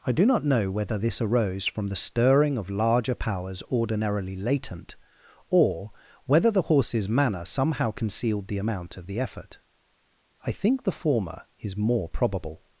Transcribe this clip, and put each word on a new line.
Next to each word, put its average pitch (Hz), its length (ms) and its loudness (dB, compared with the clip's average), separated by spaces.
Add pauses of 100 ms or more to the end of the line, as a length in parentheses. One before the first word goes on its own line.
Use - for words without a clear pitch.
I 131 80 -2
do 143 140 4
not 226 180 2
know 120 280 2
whether 104 260 -2
this 107 240 -2
arose 104 460 0
from 101 200 -4
the 98 140 -2
stirring 135 560 2
of 95 140 -6
larger 113 420 2
powers 95 480 -4 (100)
ordinarily 107 640 0
latent, 98 600 -4 (560)
or 107 400 2 (340)
whether 170 240 4
the 196 140 2
horse's 120 440 2
manner 107 380 0
somehow 135 460 0
concealed 104 560 -2
the 101 100 -2
amount 95 400 -4
of 87 80 -12
the 98 140 -6
effort. - 400 -8 (840)
I - 80 -2
think 247 320 0
the - 160 -2
former 107 440 0 (160)
is 98 180 -6
more 104 320 0
probable. 95 540 -2 (160)